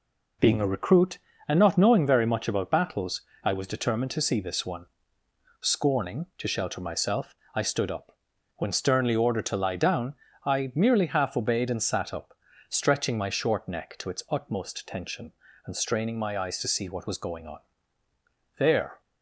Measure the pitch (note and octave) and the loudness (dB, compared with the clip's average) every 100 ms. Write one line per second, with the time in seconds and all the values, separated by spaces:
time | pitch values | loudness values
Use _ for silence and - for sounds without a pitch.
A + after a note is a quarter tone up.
0 | _ _ _ _ B2 G#2+ G2+ G2 - F#3 | _ _ _ _ 4 4 0 -2 6 6
1 | F#3 - _ _ - D3+ G3+ F3 G#3 A3+ | 6 -2 _ _ 0 4 6 6 6 6
2 | C3+ B2+ A2+ A#2 - G2+ F#2 D#3+ F3+ - | 6 4 4 0 0 -2 2 0 0 -4
3 | F2+ - _ _ G#2 G2 F#2+ G#2+ - A2+ | -4 -6 _ _ -2 -2 -4 -4 -2 -2
4 | C3 - - A#2 F#2 - F#2 F2 F2 _ | -2 -4 -2 -2 -2 -6 -6 -10 -12 _
5 | _ _ _ _ _ _ - - D3 C3 | _ _ _ _ _ _ -4 0 0 0
6 | F2 A2 F3 - - - F#2 - F2+ E2 | -2 -6 -10 -8 -6 -4 -4 -6 -6 -4
7 | - A2 - _ _ A2 G#2 - F#2+ E2 | -2 -4 -6 _ _ -4 -2 -2 -2 -4
8 | _ _ _ _ _ _ G#2 - - C3 | _ _ _ _ _ _ -4 -2 2 2
9 | B2 A2+ A#2+ A2+ - G#2 F#2+ F#2 F3 D#3 | 2 2 2 0 -2 -2 -2 0 0 0
10 | A#2+ - _ _ - C#3 C3+ C#3+ A3+ A#3 | -4 -10 _ _ -4 -2 -2 2 4 4
11 | E3+ D#3 C#3 C3 A2+ A#2 B2 A#2 - G#2 | 2 0 0 0 0 0 0 -2 -2 -2
12 | F2+ - - _ _ - _ - - C#3+ | -2 -8 -10 _ _ -20 _ -2 2 2
13 | - A2+ G2 - A#2+ G#2+ - E2+ - - | 0 -2 -2 -2 0 -2 -2 -8 -8 -10
14 | - - - C#3+ - G2+ - - - F#2 | -8 -8 -6 -6 -4 -6 -6 -12 -10 -10
15 | F2+ - A#2 _ - _ - F#2 - A2+ | -10 -12 -14 _ -20 _ -10 -6 -2 -2
16 | A2+ A2+ G#2+ G2+ F#2 - G2 - F#2+ F2+ | -2 -4 -4 -4 -4 -6 -4 -4 -6 -8
17 | F#2+ F#2+ F#2+ E2 D#2 D2+ _ _ _ _ | -8 -6 -6 -8 -12 -16 _ _ _ _
18 | _ _ _ _ _ _ C#3+ C3+ - - | _ _ _ _ _ _ 2 2 -2 -12
19 | _ _ | _ _